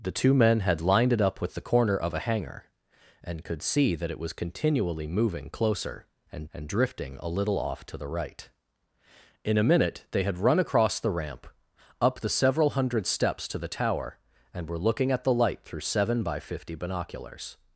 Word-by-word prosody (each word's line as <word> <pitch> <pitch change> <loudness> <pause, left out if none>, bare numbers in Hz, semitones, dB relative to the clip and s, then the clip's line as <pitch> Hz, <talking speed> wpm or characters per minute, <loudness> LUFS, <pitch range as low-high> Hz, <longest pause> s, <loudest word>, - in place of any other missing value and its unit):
The 95 - -3
two 130 +7 +4
men 115 -4 +6
had 90 -4 +1
lined 115 +8 +4
it 110 - +2
up 95 -3 +1
with - - -3
the - - -9
corner 120 -4 +4
of 85 -3 -2
a - - 0
hangar 110 -2 -4 0.6
and 85 -2 -8
could 80 -4 -6
see 140 -7 +3
that 85 0 -4
it 80 - -6
was 80 +1 -6
continually 85 - -1
moving 95 +3 -1
closer 110 -3 -2 0.2
and 75 0 -9
and 75 +1 -10
drifting 100 - -1
a 85 - -6
little 100 +4 0
off - - -5
to - - -10
the 70 - -8
right. 70 - -6 1.0
In 110 0 +2
a 105 - +4
minute - - +3
they 95 - +2
had 95 -2 -2
run 120 - +4
across 110 -11 +3
the 115 - 0
ramp, 75 -7 -6 0.5
up - - +3
the - - -2
several 145 +3 +4
hundred 125 -7 0
steps - - 0
to - - -5
the - - -6
tower, - - -3 0.4
and 85 -2 -7
were 85 0 -4
looking 115 +8 +1
at 125 -1 0
the 130 - +4
light 120 -3 +1
through - - -9
seven 115 +3 +1
by 85 -7 -3
fifty 85 +2 -9
binoculars. 90 +1 -7
100 Hz, 200 wpm, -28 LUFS, 85-120 Hz, 1.0 s, men